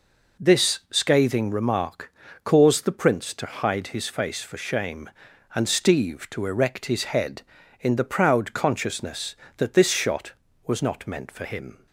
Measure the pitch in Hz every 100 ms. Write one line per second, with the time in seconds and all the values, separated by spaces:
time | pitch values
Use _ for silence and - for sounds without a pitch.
0 | _ _ _ _ - 180 - - _ -
1 | - 147 135 117 107 104 117 107 85 -
2 | - _ - - - 156 151 143 - -
3 | 160 92 - - - - 110 98 95 113
4 | - - 92 - - - - 120 95 80
5 | 78 _ - _ _ - 113 - - 170
6 | 92 71 - - 98 98 131 - - 117
7 | - 127 76 67 _ - _ _ 127 120
8 | 127 - 175 120 104 - 151 113 104 -
9 | 87 - - - - - 123 - 185 -
10 | - 73 - _ _ _ - 117 127 -
11 | - 82 64 - - 90 65 - _